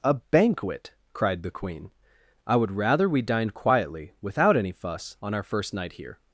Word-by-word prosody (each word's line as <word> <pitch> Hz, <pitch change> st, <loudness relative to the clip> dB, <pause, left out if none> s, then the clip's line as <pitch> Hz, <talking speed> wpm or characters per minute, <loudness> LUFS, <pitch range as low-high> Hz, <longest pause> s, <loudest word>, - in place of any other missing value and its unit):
"A 140 Hz, +2 st, +4 dB
banquet!" 160 Hz, -, +1 dB, 0.2 s
cried 90 Hz, -3 st, -1 dB
the -, -, -7 dB
Queen. 85 Hz, -6 st, -10 dB, 0.6 s
"I -, -, +3 dB
would 115 Hz, -4 st, +2 dB
rather 110 Hz, -, +3 dB
we 145 Hz, -8 st, +2 dB
dined 115 Hz, -3 st, -1 dB
quietly, 80 Hz, -14 st, 0 dB
without 150 Hz, -, +4 dB
any 95 Hz, -5 st, -1 dB
fuss, -, -, -9 dB
on 105 Hz, +1 st, -5 dB
our 105 Hz, -2 st, -3 dB
first 105 Hz, 0 st, -4 dB
night 90 Hz, -4 st, -6 dB
here." -, -, -15 dB
105 Hz, 180 wpm, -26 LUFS, 95-130 Hz, 0.6 s, A